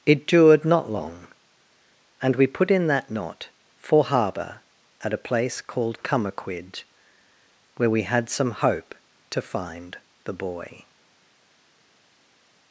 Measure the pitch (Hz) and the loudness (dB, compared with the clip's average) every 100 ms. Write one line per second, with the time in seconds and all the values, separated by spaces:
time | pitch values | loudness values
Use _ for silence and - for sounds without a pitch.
0 | - 147 - 170 160 151 160 170 113 104 | 4 2 4 6 8 6 4 2 0 -6
1 | 76 85 90 _ _ _ _ _ _ _ | -8 -12 -20 _ _ _ _ _ _ _
2 | _ _ 131 120 135 - 185 190 165 139 | _ _ -2 2 2 2 2 2 2 -2
3 | - 107 85 - - _ _ _ - 151 | -2 -8 -8 -12 -20 _ _ _ 2 2
4 | 123 131 101 - 85 - _ _ _ _ | 4 2 0 -4 -10 -12 _ _ _ _
5 | 107 107 - 120 123 - - - 113 113 | -6 -6 -2 -2 -2 -8 -8 -4 -4 -4
6 | - 135 101 - - 90 90 - - _ | -2 -2 -2 -6 -8 -10 -10 -18 -18 _
7 | _ _ _ _ _ _ _ - 117 110 | _ _ _ _ _ _ _ -2 0 2
8 | 95 120 117 - 127 104 127 85 - - | 0 -2 -2 -2 -2 2 0 0 -8 -20
9 | _ _ _ 135 - 110 87 85 87 - | _ _ _ -8 -6 -8 -8 -12 -16 -18
10 | _ _ - 92 95 87 - - _ _ | _ _ -12 -8 -8 -8 -12 -18 _ _
11 | _ _ _ _ _ _ _ _ _ _ | _ _ _ _ _ _ _ _ _ _
12 | _ _ _ _ _ _ _ | _ _ _ _ _ _ _